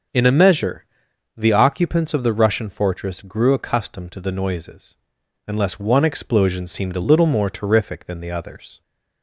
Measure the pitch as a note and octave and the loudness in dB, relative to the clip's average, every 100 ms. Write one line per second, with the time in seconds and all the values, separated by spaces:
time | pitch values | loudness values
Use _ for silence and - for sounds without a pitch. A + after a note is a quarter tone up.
0 | _ B2+ B2 C#3 F#3+ E3 F#2+ - _ _ | _ 0 2 6 4 4 -2 -6 _ _
1 | _ _ _ - A2 G#2 C3 - F3 E3+ | _ _ _ -2 2 4 4 2 -2 0
2 | D#3+ C#3 A#2+ G#2+ A2 - G#2+ - G2+ F#2 | -2 -2 0 2 2 2 -8 -2 -2 0
3 | G2 F2+ F#2+ G#2+ B2 C3+ - - - - | -6 -8 -10 0 0 0 -2 -4 -4 -12
4 | F2 - F#2 F#2 F#2+ F2+ - - - _ | -12 -6 -4 -2 -2 -4 -8 -20 -20 _
5 | _ _ _ _ - G#2 G2 - G#2 C3 | _ _ _ _ -8 -2 -2 -2 0 2
6 | D#3 - - A2+ F#2+ F2+ F2 - F#2+ F2+ | 2 -4 0 2 2 0 -8 -6 -4 -4
7 | F2 D#3+ E3 A#2+ G2+ - G2 A2 - - | 2 4 4 0 -2 -4 0 0 0 -12
8 | - E2+ E2+ F2 - - - - _ _ | -10 -8 -6 -6 -8 -18 -20 -20 _ _
9 | _ _ | _ _